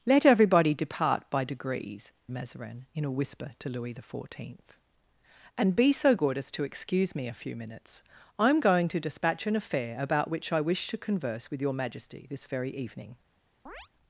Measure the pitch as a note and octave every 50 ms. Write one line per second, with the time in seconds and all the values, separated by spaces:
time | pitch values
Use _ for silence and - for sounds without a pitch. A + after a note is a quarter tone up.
0 | _ A#3 C4+ C#4+ - C#4+ B3 G3+ A3 F#3 F#3 E3+ D#3+ D#3 D3+ - D#3+ - - -
1 | E3 C#3+ B2+ - - _ - C#3 C3 B2 C3+ B2 - C3 C3 - - G#2 G#2 G2+
2 | - - _ _ _ - B2+ B2+ B2+ B2 - B2 A#2+ A2 A2+ A#2+ C3 _ _ D#3
3 | D3 C#3 C3 C3 C#3+ - - _ B2+ - - _ - C#3 B2 B2+ A#2+ A#2+ A#2 B2
4 | A#2+ - - A#2+ - - - - A#2 A#2 - - _ _ - _ _ _ _ _
5 | _ _ _ _ _ _ _ - - - _ - F#3 F#3+ F3+ G3+ B3 C#4+ C#4 -
6 | - C#4 B3 - D3+ C#3 C3 C#3 - - - - D3 C#3 - - - - F3+ F#3
7 | F#3+ F3+ - D3+ B2+ A#2 A2+ - - C3 A#2+ A#2 A2+ A2 A2+ - _ - - -
8 | _ _ - - - _ _ - G#3 B3+ D4 D#4+ - G#3 F3+ F3 F3 E3 - E3+
9 | D3+ D#3 - - - E3 D#3+ - - G#3+ G#3+ G#3+ - - - C#3 A#2+ A#2 A#2 A#2+
10 | C#3 C3+ D#3+ D3 - - D#3+ D#3+ - - E3+ D#3+ D3+ D#3+ F3+ - - - - -
11 | - - G#3 F#3 C#3 B2 A2 A#2 - - D3+ C3 C#3 C#3 C3 C3+ C3 A#2+ - -
12 | - - - - - C3 C#3+ C3+ - - C#3 C3 B2+ C3+ - C#3 B2+ G#2 - B2+
13 | B2 G2 B2 _ _ _ _ _ _ _ _ _ _ C#4 G4+ D#5 A#5+ _ _ _
14 | _